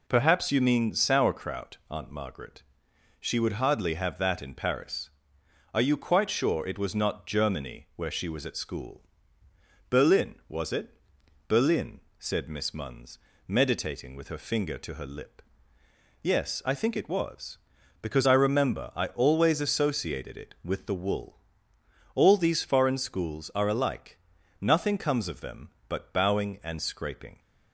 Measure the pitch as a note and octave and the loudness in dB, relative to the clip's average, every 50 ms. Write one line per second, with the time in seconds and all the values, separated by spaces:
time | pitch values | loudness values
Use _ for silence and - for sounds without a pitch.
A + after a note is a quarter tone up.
0 | _ _ - A#2+ B2+ D#3 E3+ E3+ - - C#3+ C3+ B2+ B2 B2 A#2+ A#2 A2 E2+ - | _ _ 2 4 6 4 4 4 2 0 2 4 4 4 4 4 2 0 0 -2
1 | - - C3+ C#3 C3 G2+ E2+ - - D2+ C2+ B1 - - - _ _ _ D2+ D#2 | 0 2 4 4 4 4 2 0 -6 -8 -8 -8 -10 -12 -18 _ _ _ -8 -8
2 | C2+ - C#2 D2 C#2 B1+ - - B1 G#1+ _ - _ _ _ _ _ _ _ _ | -8 -8 -10 -10 -10 -10 -10 -14 -16 -14 _ -20 _ _ _ _ _ _ _ _
3 | _ _ _ _ - - - A#2+ A2+ A2 G2+ G#2+ C3 C#3 D3 A#2 F#2 E2+ D#2+ E2+ | _ _ _ _ -6 -2 0 2 2 0 0 0 0 0 2 2 0 -2 -2 0
4 | F#2 F2+ D#2 - F#2+ F#2 F2+ - D2 C2+ C2 - - F2+ D2+ - - - - - | -2 -4 -2 0 0 0 0 -2 -6 -12 -10 -4 -2 -2 -2 -2 -8 -12 -12 -12
5 | - - _ _ _ _ _ _ _ _ _ _ _ _ - A2 B2+ C#3 D3 C#3+ | -12 -14 _ _ _ _ _ _ _ _ _ _ _ _ -2 0 2 2 0 -2
6 | - - F3 F#3+ G#3+ - - - C#3+ A2 F2 D#2+ - F#2 F#2+ G2 G2+ F#2 F#2 G#2+ | 2 2 2 2 2 0 -4 0 0 0 0 0 -2 -4 -4 -2 -2 -2 0 2
7 | G#2+ G#2 - - - - G#2 G#2+ A2 G#2+ G2 D#2 C2+ B1+ A1+ A1+ - _ _ - | 0 0 0 -4 -10 0 2 2 2 4 2 -2 -4 -8 -12 -14 -18 _ _ -6
8 | E2+ D#2 - - - E2+ D#2+ D2+ C#2+ D#2 - - - - F#2 D#2 C2 A1+ G1+ - | -6 -4 -4 -4 -4 -4 -6 -6 -8 -8 -10 -10 -10 -8 -8 -8 -8 -10 -14 -18
9 | _ _ _ _ _ _ _ _ - - _ _ _ _ _ _ _ _ B2+ B2+ | _ _ _ _ _ _ _ _ -20 -20 _ _ _ _ _ _ _ _ 4 4
10 | C#3 D#3+ F#3+ F#3 - - - - _ _ - E2 E2 - A#2 D3 A3+ - - _ | 6 6 4 4 2 -2 -8 -20 _ _ -6 -4 -4 -2 -4 -4 -6 -8 -18 _
11 | _ _ _ _ _ _ _ _ _ _ G#2+ A#2 C3 D3+ E3+ C3+ F2 - - - | _ _ _ _ _ _ _ _ _ _ 2 4 4 4 2 0 0 -4 -10 -20
12 | _ _ _ _ - - G2 E2+ C2+ C#2+ D2+ D2 C#2 - - D#2 D2 C2 A#1+ A#1 | _ _ _ _ -6 -2 -2 -2 -2 -4 -8 -8 -8 -8 -8 -8 -8 -10 -12 -16
13 | A#1+ - - _ _ _ _ _ _ - F#2+ A#2 C#3 C3 A#2+ - - D#2+ C#2+ - | -18 -20 -20 _ _ _ _ _ _ -2 0 0 2 2 0 -2 -4 -6 -8 -8
14 | - C2 C2 C#2 D2 - D#2 D2+ - - A#2 A2 G2 D#2 C#2 C2 - - D2+ D#2 | -12 -14 -12 -14 -10 -10 -10 -10 -6 -4 -2 -2 -2 -4 -6 -8 -8 -10 -8 -8
15 | D2 C2+ C#2+ D2 - - _ - _ _ _ _ _ _ _ _ _ _ _ _ | -8 -8 -8 -10 -12 -14 _ -20 _ _ _ _ _ _ _ _ _ _ _ _
16 | _ _ _ _ - E3+ F#3+ A2+ D2 - - - - C3 C#3 - - A#3 A3+ A#3 | _ _ _ _ -2 0 0 0 0 -2 -8 -6 -4 -4 -2 0 0 -2 0 -2
17 | - - E3 F#3+ F2 - - - - - - _ _ _ _ _ _ _ _ _ | -4 -2 -2 -2 -2 -4 -8 -14 -16 -16 -16 _ _ _ _ _ _ _ _ _
18 | - A2 - C#3 B2+ C3 C3 C3+ C#3 C3+ C#3 C#3+ C#3+ C3 G2+ D2 B1 - - - | -10 0 0 2 4 6 6 6 6 4 4 2 2 2 0 -2 -6 -8 -4 -4
19 | F#2 F2+ - A2 B2 C#3+ D#3+ D#3+ E3 E3 D#3 C#3 D3 C#3 - - D3 D3 C#3 - | -4 -4 0 2 4 4 4 4 4 4 2 2 -2 -2 0 2 0 0 0 -2
20 | - E2 C#2+ C2 C2 - - - - - - _ - F2 F#2+ F#2+ - - G2+ F2+ | -4 -4 -4 -4 -6 -10 -12 -12 -14 -14 -18 _ -4 -4 -4 -2 -2 -4 -4 -2
21 | F2+ G2 F2+ C2 A#1 A1+ - _ _ _ _ _ _ _ _ _ _ _ _ _ | 0 -2 -2 -2 -4 -10 -18 _ _ _ _ _ _ _ _ _ _ _ _ _
22 | _ - _ B2+ D3+ F#3 G#3 F#3+ F3 E3 E3 - - - C#3 C3 C3 C3 C3 C3 | _ -8 _ 6 8 8 8 6 4 0 0 0 -2 2 2 4 4 2 2 -2
23 | - - - F#2+ F2 D#2+ D2+ D#2 D#2 - - G2+ G#2 G#2 G#2 A#2+ C3 G2+ C#2 - | -6 -6 -4 -4 -2 -2 -4 -8 -10 -4 -2 0 0 2 2 0 0 -2 -4 -6
24 | - - - _ _ _ _ _ _ _ _ _ G2 G#2+ D3 F3 - G#3 G#3 F#3+ | -14 -20 -20 _ _ _ _ _ _ _ _ _ 2 2 2 4 4 -2 -2 0
25 | - E3 C3 A#2+ F#2+ F2+ D2 - - B1+ A1+ A1 C2+ - _ _ _ _ E2+ D#2 | 0 0 0 0 0 -2 -8 -8 -10 -10 -10 -12 -16 -18 _ _ _ _ -6 -6
26 | - _ _ F#2 F#2+ G2+ G#2 G#2 G2+ G2+ G2 - - E2 E2 D#2+ - - - - | -6 _ _ 2 2 4 2 2 0 -4 -8 -8 -8 -8 -6 -6 -6 -8 -8 -6
27 | - D2 C#2 - - G#1+ G1+ _ _ _ _ _ _ _ | -6 -8 -6 -8 -14 -18 -18 _ _ _ _ _ _ _